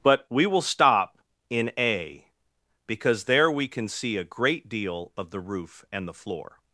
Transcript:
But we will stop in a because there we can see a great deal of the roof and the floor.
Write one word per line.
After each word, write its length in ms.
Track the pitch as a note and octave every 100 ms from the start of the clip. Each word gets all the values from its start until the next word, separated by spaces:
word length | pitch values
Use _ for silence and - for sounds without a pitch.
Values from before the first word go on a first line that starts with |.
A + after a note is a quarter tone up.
But 220 | C#3 C3+ -
we 160 | B2
will 160 | G3 F#3+
stop 560 | - - C#3+ G#2+ F2+ _ _ _ _
in 220 | A#2 A#2 -
a 480 | A#2+ G2+ D#2 C#2+ _ _ _ _ _ _ -
because 400 | A2 B2+ A2 A2
there 260 | C3+ D#3+
we 160 | C#3+ C3
can 200 | - A2
see 300 | - B2 G2+
a 60 |
great 440 | E2+ - B2+ - G#2
deal 440 | A2 G2 F2 F2 -
of 140 | E2+
the 100 | G2
roof 440 | F#2 G2 E2 - _
and 160 | G2 F2+
the 60 |
floor. 460 | - G#2 E2 G1+ - _